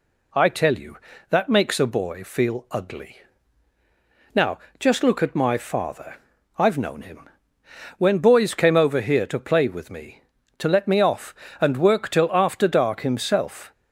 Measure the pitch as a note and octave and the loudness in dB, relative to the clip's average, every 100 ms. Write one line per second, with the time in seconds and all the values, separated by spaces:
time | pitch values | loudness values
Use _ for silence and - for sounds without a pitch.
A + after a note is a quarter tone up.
0 | _ _ _ C#3 E3 - D#3 G2+ D2 - | _ _ _ 0 0 2 0 0 -8 -20
1 | - - _ E3+ A#3 G#3+ F#3+ - B2+ G#2+ | -20 -20 _ -2 2 2 2 0 -2 -2
2 | F2+ F2 F#2 - A#2+ A#2+ _ A#2 F2+ C#2+ | -6 -10 -10 -2 -2 -2 _ -10 -10 -16
3 | - - _ _ _ _ _ _ _ _ | -16 -20 _ _ _ _ _ _ _ _
4 | _ _ _ G#3+ C3 E2+ - _ C4+ A#3+ | _ _ _ -2 -2 -4 -14 _ -2 2
5 | C4+ - D#3 D3+ B2+ A#2+ - B2 E2 - | 0 0 -2 0 0 -2 -4 -6 -4 -8
6 | - - _ _ _ - G3+ D3+ F2 D2 | -18 -20 _ _ _ -2 0 0 -6 -10
7 | F2+ E2 - _ _ _ _ - - - | -18 -20 -20 _ _ _ _ -20 -20 -2
8 | F#3 G3 G#3 B3 G#3 - E3 E3 D3+ C3+ | 0 4 4 4 2 2 4 4 2 0
9 | A2 C#3 F#2+ C3 - E3 B2+ F2+ - E2+ | 0 0 0 -6 0 0 0 -4 -12 -16
10 | D2+ - _ _ _ _ D#3+ F#3+ G3 G3 | -16 -20 _ _ _ _ 0 0 2 2
11 | F#3 A#2+ - - - - D3+ C3 F#3 G#3+ | 2 0 -10 -20 -20 -2 -2 2 2 2
12 | - E3 E3 F#3 F#3+ - F#3+ E3+ A#2 G#2+ | 0 0 2 2 0 0 0 2 0 -2
13 | C#3 B2 - G3 D2 - - _ _ | -4 -4 -2 -2 -2 -12 -20 _ _